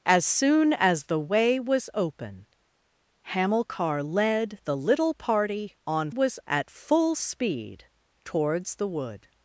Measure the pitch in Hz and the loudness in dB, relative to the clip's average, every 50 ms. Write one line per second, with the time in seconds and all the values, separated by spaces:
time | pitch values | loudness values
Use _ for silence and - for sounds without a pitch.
0 | _ - 185 180 170 - - - 269 277 302 311 311 302 302 - 185 185 175 151 | _ 4 4 4 4 2 2 2 4 4 4 4 4 4 2 4 4 2 2 2
1 | - - 165 156 151 151 202 214 226 240 254 262 240 247 269 262 - - - 214 | -2 -2 -2 -2 0 0 2 2 4 4 2 0 0 0 0 0 -2 -4 -4 -2
2 | 185 160 - - 127 104 98 92 107 _ _ _ _ _ _ _ _ _ _ _ | -2 -2 -4 -10 -12 -12 -12 -16 -18 _ _ _ _ _ _ _ _ _ _ _
3 | _ _ _ _ _ - - 190 185 196 214 226 226 - - - 180 160 147 143 | _ _ _ _ _ -6 -2 -2 0 2 0 0 -2 -4 -4 -4 -2 -2 0 -2
4 | 143 151 165 196 214 220 220 220 226 208 214 - _ - 143 139 135 180 269 320 | -4 -2 -2 0 0 0 0 -2 -2 -4 -8 -10 _ -4 -4 -2 2 2 2 2
5 | 320 320 302 - - - 226 208 208 208 202 208 208 202 _ _ _ 151 160 160 | 2 -2 -2 -4 -2 0 0 0 0 0 -4 -8 -8 -10 _ _ _ -4 -2 -2
6 | 156 151 180 262 269 262 - - _ - 143 147 - - - - - - 302 330 | -2 -2 0 0 0 0 -2 -6 _ -2 -2 -2 -2 -4 -12 -20 -2 2 2 2
7 | 320 320 320 - - - - _ 254 214 151 120 107 104 104 - - _ _ _ | 4 2 -2 -2 -6 -8 -4 _ -4 -2 -2 -4 -8 -10 -14 -18 -20 _ _ _
8 | _ _ _ _ _ - - 165 151 147 156 175 185 - - - 208 202 175 151 | _ _ _ _ _ -4 -2 0 0 0 0 -2 -4 -8 -6 -6 -6 -4 -4 -6
9 | 135 120 104 - _ _ _ _ | -6 -6 -10 -14 _ _ _ _